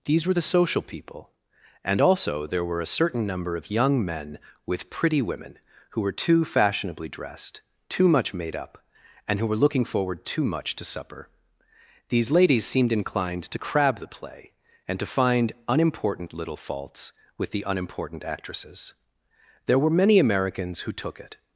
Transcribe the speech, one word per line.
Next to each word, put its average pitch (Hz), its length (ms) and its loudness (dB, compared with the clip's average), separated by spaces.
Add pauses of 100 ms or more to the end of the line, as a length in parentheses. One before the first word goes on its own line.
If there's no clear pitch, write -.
These 156 200 2
were 185 80 2
the 170 80 2
social 175 400 2
people, - 480 -14 (540)
and 98 180 2
also 101 460 2
there 87 180 -2
were 85 160 -2
a 82 140 -2
certain 123 320 0
number 90 280 -4
of 82 140 -8
young 123 340 2
men 76 360 -6 (260)
with - 240 -4
pretty 156 320 0
women 85 380 -6 (320)
who 113 100 -2
were 98 100 0
too 165 320 2
fashionably 101 640 0
dressed, - 540 -10 (260)
too 185 200 2
much 143 260 2
made 82 220 -6
up, 71 240 -10 (480)
and 101 120 0
who 113 60 0
were 107 160 0
looking 135 240 2
forward 92 400 -2
too - 180 -2
much 82 320 -4
to - 100 -10
supper. - 440 -8 (800)
These 117 220 2
ladies 156 340 6
seemed 127 260 4
inclined 92 520 -2
to - 160 -8
crab 139 400 2
the 80 80 -10
play, - 440 -16 (360)
and 92 120 -4
to 104 60 -2
find 123 480 2 (160)
unimportant 123 640 0
little 80 240 -6
faults - 560 -10 (240)
with 98 140 -4
the 101 140 -2
unimportant 90 580 -4
actresses. - 680 -8 (720)
There 127 140 4
were 151 120 4
many 190 280 6
Americans 95 600 0
who 110 120 -6
took - 260 -8
it - 180 -16 (180)